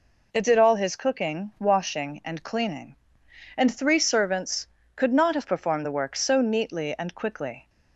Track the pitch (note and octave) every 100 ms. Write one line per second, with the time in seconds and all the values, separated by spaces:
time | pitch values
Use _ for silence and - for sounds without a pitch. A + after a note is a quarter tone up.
0 | _ _ _ A3 A3 A3+ A3+ A3 F#3+ -
1 | F3 F3 E3 D#3 G#3 _ G3+ G3 - D3+
2 | C#3+ D3 D#3+ E3 - A3+ A3+ C#3 A#2+ -
3 | _ _ _ - - - B3+ - C4+ D#4+
4 | - A#3 G3 F#3 - - - _ _ -
5 | C4 C4 E4+ D4+ - F3 E3+ D3+ D3 C#3+
6 | C3+ - - C4+ A#3 A3 A3+ E3+ D3+ -
7 | F3 - A3 - C#3 A#2+ _ _ _